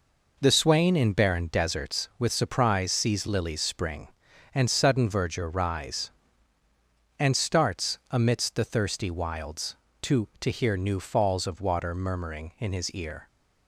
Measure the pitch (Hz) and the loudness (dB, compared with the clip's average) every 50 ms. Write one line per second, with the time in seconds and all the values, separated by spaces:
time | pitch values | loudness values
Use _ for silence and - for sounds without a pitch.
0 | _ _ _ _ _ _ _ _ 135 135 - - - 156 156 156 170 180 185 160 | _ _ _ _ _ _ _ _ 4 4 4 6 6 6 6 6 6 4 4 4
1 | 123 107 95 - 107 95 90 87 87 80 - 98 82 80 - 80 69 - - - | 4 4 4 4 4 4 4 0 -2 0 0 0 0 2 -2 -4 -6 -4 -6 -6
2 | - - _ _ 120 113 - - 123 - - - 123 113 101 95 92 95 - - | -6 -8 _ _ -2 -2 0 0 -2 -2 2 2 2 4 4 2 0 -2 -2 0
3 | - 117 104 95 - - 101 95 85 82 78 78 - - - - 90 80 76 - | 0 0 0 -2 -2 -2 -2 -2 -2 -2 -4 -4 -6 -6 -4 -4 -6 -6 -4 -8
4 | 104 - _ _ _ _ - - - - _ 139 127 113 - - - 139 127 131 | -14 -18 _ _ _ _ -20 -20 -20 -6 _ 0 0 2 2 4 4 4 4 4
5 | 123 104 101 101 90 85 - - 87 82 85 92 90 85 82 78 69 - - - | 0 2 0 -2 -2 -2 -4 -6 -6 -4 -2 -2 -2 -2 -2 -6 -8 -8 -8 -8
6 | - - _ _ _ _ _ _ _ _ _ _ _ _ _ _ _ _ _ _ | -10 -10 _ _ _ _ _ _ _ _ _ _ _ _ _ _ _ _ _ _
7 | _ _ _ - 147 135 131 - - - - 165 151 110 87 - - - - - | _ _ _ 0 0 2 2 2 0 2 2 2 2 2 0 -4 -6 -6 -6 -8
8 | _ _ - 123 117 117 120 - - - _ - 110 - - 120 104 92 - - | _ _ 0 2 2 2 2 0 -2 -4 _ -4 -4 -2 0 0 0 0 -2 -4
9 | - 92 85 85 85 82 80 80 76 73 80 - - - - _ _ _ _ _ | -4 -6 -4 -4 -4 -4 -4 -6 -8 -10 -8 -8 -10 -10 -10 _ _ _ _ _
10 | - - 147 120 104 - _ _ - - 110 - 131 113 101 92 92 101 98 92 | -2 0 0 0 0 -2 _ _ -4 -4 -2 0 0 0 0 0 0 -2 -2 -2
11 | - - - 120 104 98 92 92 - 98 85 - 92 95 87 85 87 87 85 90 | -4 -2 0 2 2 4 2 0 -2 -6 -6 -4 -2 0 0 0 -2 -4 -4 -4
12 | 95 95 92 90 87 82 78 76 78 80 _ _ 120 101 92 92 85 - - 98 | -4 -4 -4 -4 -6 -8 -8 -10 -10 -12 _ _ -6 -4 -4 -4 -6 -6 -6 -6
13 | 85 78 - - - _ _ _ _ _ _ _ _ | -8 -8 -10 -12 -16 _ _ _ _ _ _ _ _